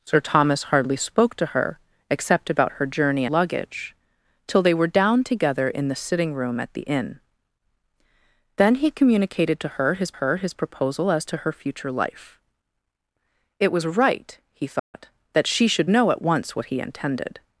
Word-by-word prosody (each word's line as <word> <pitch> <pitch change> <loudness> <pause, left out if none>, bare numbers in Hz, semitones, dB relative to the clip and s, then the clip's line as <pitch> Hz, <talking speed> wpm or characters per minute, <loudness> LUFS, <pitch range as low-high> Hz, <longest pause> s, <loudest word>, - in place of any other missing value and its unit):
Sir 155 - +4
Thomas 145 -1 +3
hardly 135 -2 +1
spoke 230 - +2
to - - -2
her - - -2 0.3
except - - +1
about - - +2
her 140 - -2
journey 140 -1 0
luggage 170 +6 -2 0.5
till 195 -2 +3
they 175 -2 +5
were 165 0 +2
down 200 +8 +4
together 150 - 0
in 140 +1 -3
the 135 - -2
sitting 170 +2 -2
room 125 -3 -4
at - - -8
the - - -8
inn. - - -4 1.4
Then 210 +5 +5
he 310 +3 +1
communicated 195 - +2
to 155 - -4
her 135 +4 0
his 185 -2 -4
her 135 +5 -1
his 185 -2 -6
proposal 155 +3 -2
as 160 0 0
to 165 -2 -6
her 160 +2 -3
future 140 -2 -8
life. 130 - -6 1.2
It 195 -2 +3
was 170 -1 -1
right, 245 +12 +1 0.2
he - - -6
thought, - - -9 0.3
that - - +3
she 235 - +4
should 185 -3 +2
know 230 +1 +5
at - - -5
once 165 -2 0
what 115 - -5
he 130 -1 -4
intended. 140 -4 -6
165 Hz, 175 wpm, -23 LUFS, 140-195 Hz, 1.4 s, they